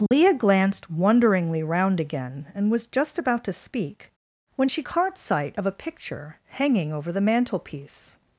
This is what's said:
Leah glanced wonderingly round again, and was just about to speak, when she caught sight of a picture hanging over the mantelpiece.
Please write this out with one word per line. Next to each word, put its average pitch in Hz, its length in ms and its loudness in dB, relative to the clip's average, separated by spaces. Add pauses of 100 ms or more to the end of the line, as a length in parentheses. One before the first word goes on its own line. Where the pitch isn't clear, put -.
Leah 311 300 6
glanced 196 560 2
wonderingly 180 720 2
round 180 380 0
again, 143 560 -6
and 202 160 0
was 233 160 -2
just - 320 -2
about 240 240 -2
to 185 100 -4
speak, - 560 -8 (460)
when 269 120 2
she 277 160 -2
caught 370 380 -2
sight 147 380 -4
of 185 100 -6
a 190 140 -4
picture - 580 -12 (100)
hanging 226 440 0
over 156 220 -6
the 196 80 -2
mantelpiece. 202 960 -2 (220)